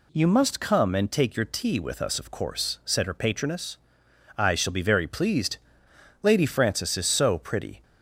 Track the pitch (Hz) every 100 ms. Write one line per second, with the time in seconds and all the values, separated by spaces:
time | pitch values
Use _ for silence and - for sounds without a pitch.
0 | _ 156 165 226 269 - - 202 101 95
1 | 101 - 127 - 113 - 240 131 69 60
2 | - - - - 76 - - - - -
3 | 95 87 113 107 143 175 - - _ _
4 | _ _ _ - 101 87 - 90 90 101
5 | 80 - 196 170 95 - _ _ _ -
6 | - _ 202 214 147 - 117 - 87 -
7 | - - 135 85 - 104 - - _ _